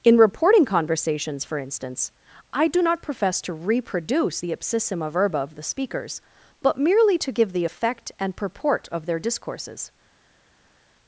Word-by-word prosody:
In 235 0 +9
reporting 325 - +7
conversations, 155 - -1
for 150 - -4
instance, 130 -1 -4 0.4
I 310 - +3
do 355 +2 +2
not 335 -1 +1
profess 205 - -1
to 180 - -6
reproduce 220 - -1
the 175 -1 -4
ipsissima 190 -9 -2
verba 180 -2 +1
of 140 +3 -6
the 150 - -12
speakers, 270 - -5 0.4
but 270 -1 +2
merely 385 +4 +5
to 270 -5 -3
give 225 -6 +2
the 175 -2 -1
effect 230 +8 -3
and 195 -1 -3
purport 215 - -2
of 165 -1 -5
their 165 -1 -2
discourses. 230 +5 -5
195 Hz, 150 wpm, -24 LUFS, 160-270 Hz, 0.4 s, In